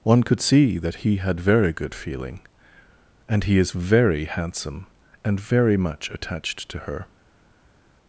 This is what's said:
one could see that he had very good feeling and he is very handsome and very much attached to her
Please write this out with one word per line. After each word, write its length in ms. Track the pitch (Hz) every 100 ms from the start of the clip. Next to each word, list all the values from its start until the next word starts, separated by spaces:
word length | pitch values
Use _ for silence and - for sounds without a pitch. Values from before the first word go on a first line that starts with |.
one 200 | - 120
could 180 | 117 120
see 380 | - 139 139 87
that 260 | 85 -
he 120 | 110 98
had 220 | 95 87
very 320 | 92 113 92
good 220 | 76 73
feeling 480 | - - 67 64 - _ _ _ - _ _ _ _ -
and 140 | 107
he 160 | 95 95
is 120 | 90
very 540 | 87 87 113 117 76
handsome 640 | 78 - 85 - - 76 - _ _ _
and 160 | 110 98
very 380 | 101 123 117 101
much 320 | 87 76 -
attached 600 | - - 82 - - -
to 100 | -
her 280 | - 73 - _ _ _ _ _ _ _ _ _